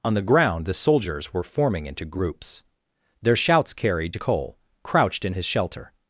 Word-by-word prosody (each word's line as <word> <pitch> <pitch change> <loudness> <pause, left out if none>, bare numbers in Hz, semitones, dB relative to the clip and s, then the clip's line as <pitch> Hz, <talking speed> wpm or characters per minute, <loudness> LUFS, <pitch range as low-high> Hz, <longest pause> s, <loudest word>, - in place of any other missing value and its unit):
On 115 - 0
the 100 - +1
ground 80 -3 +3
the 95 - -3
soldiers 95 - +2
were 90 -1 -3
forming 140 - -1
into 75 +3 -9
groups. 90 +3 -5 0.6
Their 120 +1 +4
shouts 160 +5 +4
carried 85 0 -2
to - - -7
Cole, - - -3 0.2
crouched - - +1
in 95 -2 -3
his 90 -2 -3
shelter. - - -3
95 Hz, 175 wpm, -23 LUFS, 80-115 Hz, 0.6 s, Their